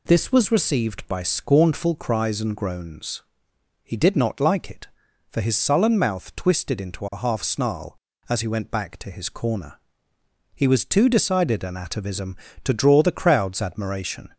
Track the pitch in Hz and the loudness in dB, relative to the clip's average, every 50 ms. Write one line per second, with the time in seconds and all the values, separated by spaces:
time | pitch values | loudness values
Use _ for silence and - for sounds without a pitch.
0 | _ - 170 170 - - - 254 214 - 233 190 - - 151 123 113 110 101 - | _ 4 4 4 4 4 2 2 4 4 0 0 0 0 0 0 0 -2 -4 -6
1 | - _ 92 92 87 - - - - - 135 151 165 165 151 - - 170 160 - | -8 _ -6 -4 -4 -6 -6 -6 2 4 6 6 6 6 4 2 -2 -2 -2 -2
2 | - - 117 110 113 113 107 104 110 110 104 - 104 92 90 90 85 85 78 - | -2 -2 0 0 0 -2 -2 -2 -2 -4 -4 -2 -4 -4 -4 -6 -8 -10 -12 -12
3 | - - - - _ _ _ _ _ _ _ _ _ _ _ _ _ _ 120 104 | -12 -12 -12 -12 _ _ _ _ _ _ _ _ _ _ _ _ _ _ -2 2
4 | 127 185 196 143 123 110 - - 135 160 202 185 - - - - - - _ _ | 2 2 4 4 0 0 0 0 2 2 2 0 -4 -8 -14 -14 -18 -20 _ _
5 | _ _ _ _ _ _ - - 95 117 110 - - - 143 165 208 233 233 208 | _ _ _ _ _ _ -6 -4 -2 -2 -2 -2 0 2 2 2 4 2 2 2
6 | 147 110 95 92 - - _ - - 185 175 - - - 131 98 95 90 - - | 2 0 -2 -4 -10 -12 _ 0 0 0 0 0 -2 -4 -4 -4 -4 -10 -8 -8
7 | 104 101 - 92 113 123 113 110 - - - - 131 117 92 78 80 - - _ | -8 -8 -6 -4 -2 -2 -2 -2 -4 -6 -4 -2 -2 -2 -2 -6 -10 -14 -16 _
8 | _ _ _ _ _ - 120 113 117 113 110 110 107 _ - 107 101 - - - | _ _ _ _ _ -4 -2 -2 -2 -2 -2 -4 -4 _ -4 -4 -4 -6 -12 -14
9 | - 98 85 95 85 - _ - - 117 113 101 82 73 - _ _ _ _ _ | -14 -12 -10 -10 -10 -10 _ -4 -2 -2 -2 -2 -4 -10 -16 _ _ _ _ _
10 | _ _ _ _ _ _ _ _ _ _ _ - 143 131 131 123 - _ - 196 | _ _ _ _ _ _ _ _ _ _ _ 0 2 4 4 2 2 _ 2 4
11 | 233 262 220 220 - - 190 185 180 135 113 90 92 92 90 92 90 90 - 110 | 4 6 4 2 2 2 0 0 2 2 0 -2 -2 -6 -8 -8 -10 -6 -6 -6
12 | 95 101 95 98 95 95 92 - - - - - - - 120 107 135 139 143 147 | -6 -6 -6 -6 -6 -8 -8 -12 -16 -20 -20 -8 -4 -2 -2 2 4 6 6 6
13 | 151 185 - - - 175 151 113 98 98 92 - 104 90 - - 101 95 98 98 | 4 2 -2 0 2 4 4 4 2 -2 -4 -4 -6 -6 -6 -6 -6 -4 -4 -4
14 | 92 - - - - - _ | -6 -8 -10 -12 -14 -18 _